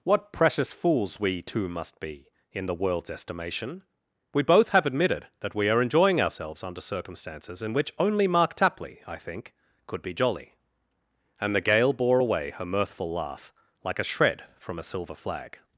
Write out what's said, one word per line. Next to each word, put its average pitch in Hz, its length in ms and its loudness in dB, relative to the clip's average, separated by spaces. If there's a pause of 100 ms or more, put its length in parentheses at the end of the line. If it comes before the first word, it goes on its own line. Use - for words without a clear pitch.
"What 202 300 2
precious 151 400 2
fools 127 460 0
we 92 240 0
two 101 260 -2
must 85 300 -8
be, 73 320 -10 (200)
in 95 140 -6
the 90 80 -2
world's 87 380 0
estimation! 87 720 -8 (500)
We 139 80 2
both 180 280 6
have 170 180 4
admitted 135 400 0 (140)
that 101 120 -6
we 104 160 2
are 113 100 4
enjoying 160 400 4
ourselves 82 440 -2
under 87 180 -8
circumstances 90 800 -8
in 110 120 -4
which 143 260 -2
only 202 280 2
Mark 175 280 2
Tapley, - 500 0
I 85 120 -8
think, 87 360 -12 (320)
could 92 160 -8
be 90 140 -6
'jolly';" 117 420 -2 (840)
and 104 160 0
the 98 60 4
gale 113 320 4
bore 123 260 4
away 92 340 0
her 90 140 -8
mirthful 92 460 -2
laugh 78 420 -8 (300)
like 90 160 -6
a 101 60 -4
shred - 400 0 (120)
from 87 220 -10
a 82 60 -10
silver 87 300 -8
flag. 73 440 -8 (180)